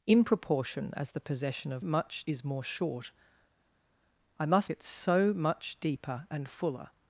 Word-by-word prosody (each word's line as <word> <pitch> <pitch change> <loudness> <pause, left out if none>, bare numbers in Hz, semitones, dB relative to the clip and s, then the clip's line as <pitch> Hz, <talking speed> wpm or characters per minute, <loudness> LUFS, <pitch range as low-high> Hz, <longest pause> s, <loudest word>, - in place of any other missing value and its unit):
In 225 +2 +10
proportion 160 - 0
as 145 -1 -4
the 155 - -6
possession 140 0 -3
of 130 -1 -6
much 160 0 -1
is 150 -5 -3
more 135 -2 -4
short, 155 -9 -3 1.3
I 155 - 0
must 190 +4 +5
it - - -5
so 195 +3 +4
much 160 -2 -1
deeper 135 -2 -4
and 145 -3 -5
fuller. 140 -1 -4
155 Hz, 150 wpm, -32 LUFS, 135-175 Hz, 1.3 s, In